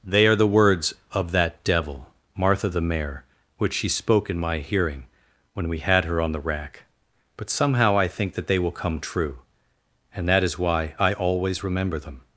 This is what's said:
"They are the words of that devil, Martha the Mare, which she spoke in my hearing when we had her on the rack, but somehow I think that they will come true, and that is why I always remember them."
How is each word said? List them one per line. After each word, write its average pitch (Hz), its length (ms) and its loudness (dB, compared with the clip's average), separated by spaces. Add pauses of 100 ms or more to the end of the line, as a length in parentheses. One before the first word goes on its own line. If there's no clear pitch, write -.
"They 101 220 4
are 110 100 6
the 107 120 4
words 101 480 4 (160)
of 90 200 -2
that 87 340 0
devil, 76 480 -2 (200)
Martha 95 360 0
the 85 100 -2
Mare, 78 460 -4 (320)
which 101 160 -2
she - 140 -4
spoke - 420 0
in 87 80 -4
my 82 220 -2
hearing 76 480 -4 (460)
when 87 140 -4
we 82 120 -4
had 92 260 2
her 82 160 -2
on 82 120 -2
the 78 60 -6
rack, 76 440 -8 (520)
but - 140 -12
somehow 120 480 2
I 92 100 2
think 95 280 -4
that 87 100 -6
they 95 140 0
will 85 120 0
come 80 280 -4
true, 76 400 -4 (760)
and 90 140 -2
that 95 140 4
is 85 140 -2
why 82 420 -2
I 98 140 2
always 92 500 -2
remember 92 340 -4
them." 67 240 -12 (140)